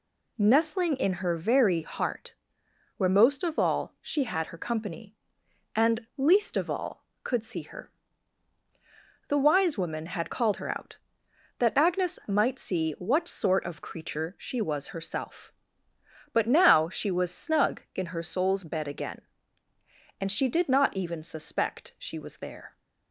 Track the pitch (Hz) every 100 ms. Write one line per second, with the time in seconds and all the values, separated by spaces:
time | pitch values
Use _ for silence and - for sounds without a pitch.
0 | _ _ _ - 208 262 320 - 349 302
1 | 196 175 180 170 175 262 214 170 - -
2 | 175 - - _ _ _ _ _ _ _
3 | 185 190 247 - 349 302 175 147 143 _
4 | - - 226 175 160 - - 226 220 160
5 | - _ _ _ _ _ _ - 226 226
6 | - - 277 392 - 202 170 143 85 -
7 | _ _ - 240 - 170 147 - - _
8 | _ _ _ _ _ _ _ _ _ -
9 | _ _ _ 285 285 359 370 277 170 156
10 | 160 185 165 - 226 - 143 - - -
11 | _ _ _ _ _ _ 240 240 330 359
12 | 359 - - 196 233 262 - 170 160 -
13 | 185 302 - - 190 185 - 160 - -
14 | - 151 160 - - 247 165 147 - 165
15 | - 151 120 - - _ _ _ _ _
16 | _ - - - 220 285 359 160 165 -
17 | 208 180 180 - - 311 175 - _ -
18 | 175 175 170 185 185 190 170 160 151 143
19 | 135 85 _ _ _ _ _ _ _ _
20 | _ _ 196 - 262 320 339 269 277 190
21 | 170 165 160 160 - - 156 - - _
22 | - 160 147 - 139 120 - _ _ _
23 | _